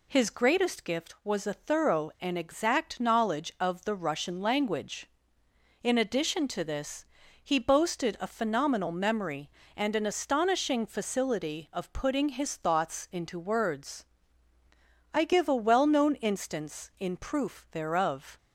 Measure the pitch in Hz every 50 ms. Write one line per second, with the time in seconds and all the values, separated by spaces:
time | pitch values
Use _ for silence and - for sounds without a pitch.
0 | _ _ - 277 240 190 - - 240 262 320 381 381 349 - - _ - 170 170
1 | 165 - - _ _ 202 208 202 202 208 - _ _ - 302 320 320 254 175 156
2 | 151 156 - _ - 180 175 175 165 165 - - - 220 247 311 320 _ - -
3 | 240 233 226 233 226 202 156 147 165 - - _ 185 185 180 180 - 214 214 190
4 | 170 156 156 - - 190 175 180 196 214 254 285 285 220 170 135 - - - -
5 | - _ _ _ _ _ _ _ _ _ _ _ _ _ _ _ - 240 240 240
6 | 220 202 - 262 320 - - 381 294 254 - 196 165 151 151 147 151 - - -
7 | - _ _ - - - - _ _ - 285 269 226 - 269 285 330 339 - -
8 | 277 220 196 - 185 - - - 233 220 220 233 285 302 262 208 180 165 170 180
9 | 190 214 226 220 202 165 143 139 143 - _ - - - - - 208 214 208 220
10 | 214 208 180 - - - 277 294 349 381 370 330 - - 277 233 226 - - 214
11 | 185 - - 254 262 269 240 185 175 156 151 160 156 _ - 175 170 - _ -
12 | - 269 254 277 285 294 247 240 294 - - - - 180 165 156 165 - - -
13 | - _ - 180 170 160 - 175 165 196 220 233 220 180 147 139 143 - - -
14 | - _ _ _ _ _ _ _ _ _ _ _ _ _ _ _ _ _ _ _
15 | _ _ - 294 330 311 349 359 349 - 269 247 208 220 233 247 294 302 302 294
16 | 294 302 285 - - 214 202 185 - - - 156 151 151 - - - - _ _
17 | 196 180 185 - - - - 294 254 180 - - - _ - 165 156 156 165 180
18 | 196 170 139 135 - - - _ _ _